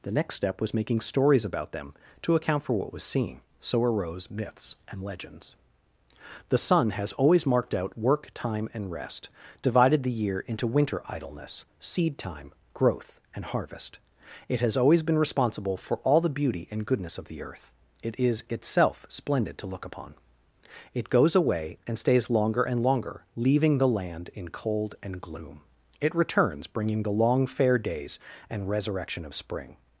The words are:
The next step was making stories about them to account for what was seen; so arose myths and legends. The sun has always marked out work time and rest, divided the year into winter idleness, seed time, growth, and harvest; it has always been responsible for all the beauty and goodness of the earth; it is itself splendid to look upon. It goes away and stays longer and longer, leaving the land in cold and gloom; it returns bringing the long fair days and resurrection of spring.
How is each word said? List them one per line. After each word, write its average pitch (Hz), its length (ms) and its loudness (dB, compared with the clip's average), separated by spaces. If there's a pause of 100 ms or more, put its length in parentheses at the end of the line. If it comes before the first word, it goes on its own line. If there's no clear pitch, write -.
The 101 80 -6
next 139 240 -2
step - 240 -2
was 107 140 -2
making 110 280 0
stories 135 440 4
about 82 280 -6
them 73 200 -10 (300)
to 165 120 2
account 156 280 0
for 131 100 -2
what 98 200 -2
was - 100 -2
seen; 101 380 -2 (180)
so 117 240 2
arose 92 480 -2
myths - 440 -8 (140)
and 95 140 -10
legends. 90 520 -12 (960)
The 135 80 4
sun 135 340 4
has 101 220 -4
always 160 320 4
marked 123 300 0
out 95 200 -4
work 127 380 0
time 110 400 -4
and 104 160 -6
rest, - 400 -8 (320)
divided 131 400 6
the 127 100 -4
year 104 280 -2
into 117 260 -2
winter 123 420 0
idleness, 71 580 -6 (120)
seed 160 400 0
time, 73 340 -10 (220)
growth, - 460 0 (160)
and - 100 -8
harvest; - 540 -4 (500)
it 127 100 0
has 117 160 2
always 147 280 6
been 156 160 2
responsible 107 580 0
for - 200 -4
all 139 220 4
the 165 160 0
beauty 127 360 -2
and 107 160 -4
goodness 95 320 0
of 82 60 -12
the 76 180 -10
earth; - 280 -14 (300)
it 113 180 -6
is 123 300 2
itself - 580 2
splendid 123 520 -2
to - 80 -10
look 95 180 -10
upon. 69 300 -14 (800)
It 117 160 -4
goes 127 240 6
away 92 500 2
and - 140 -2
stays 127 280 4
longer 110 360 2
and 120 180 0
longer, 127 440 0 (100)
leaving 143 420 4
the 127 140 4
land 87 420 -4
in 90 160 -10
cold 107 540 -4
and 92 180 -8
gloom; 78 400 -14 (380)
it 151 160 0
returns 127 500 0
bringing 107 380 -2
the 104 80 0
long 120 340 4
fair 127 320 2
days 82 400 -4 (320)
and 101 180 -4
resurrection 98 580 -4
of 76 100 -8
spring. 69 420 -8 (240)